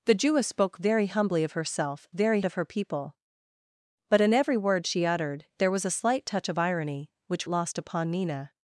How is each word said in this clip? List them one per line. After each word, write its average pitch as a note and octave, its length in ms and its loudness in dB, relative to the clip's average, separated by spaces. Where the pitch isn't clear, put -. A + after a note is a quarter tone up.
The A3+ 100 6
Jewess C#4 320 2
spoke - 300 -2
very G#3 280 2
humbly F#3 380 0
of D3+ 80 -4
herself D3+ 600 -6
very G#3 320 0
of - 100 -2
her F3 100 -2
people; D3+ 520 -6
but G#3 120 6
in G#3+ 120 6
every C4+ 240 4
word G3 300 0
she E3+ 180 0
uttered D#3+ 400 -2
there F#3+ 120 4
was F#3+ 140 -2
a F#3 60 0
slight - 340 0
touch - 240 -4
of E3 80 -2
irony D#3 540 -2
which F3 240 -6
lost F3 280 -2
upon E3 320 -4
Nina. D#3+ 420 -4